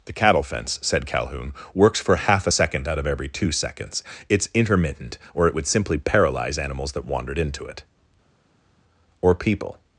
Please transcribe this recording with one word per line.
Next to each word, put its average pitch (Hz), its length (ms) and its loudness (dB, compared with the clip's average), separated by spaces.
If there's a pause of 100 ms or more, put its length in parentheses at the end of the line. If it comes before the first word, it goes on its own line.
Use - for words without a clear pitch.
"The - 80 -12
cattle 101 280 4
fence," 60 400 -8
said 69 240 -2
Calhoun, 65 480 -6 (200)
"works 104 260 6
for 95 160 4
half 98 320 2
a 85 60 2
second 76 360 0
out 78 120 -2
of 69 80 -2
every 69 200 -4
two 82 240 -2
seconds. - 520 -6 (260)
It's 101 240 2
intermittent 90 640 0 (160)
or 85 140 4
it - 80 2
would 76 120 -4
simply 92 320 0
paralyze 71 600 0
animals 69 340 -6
that 65 120 -8
wandered 65 340 -6
into 73 260 -4
it. - 180 -14 (1400)
Or 90 120 6
people. - 460 -2 (180)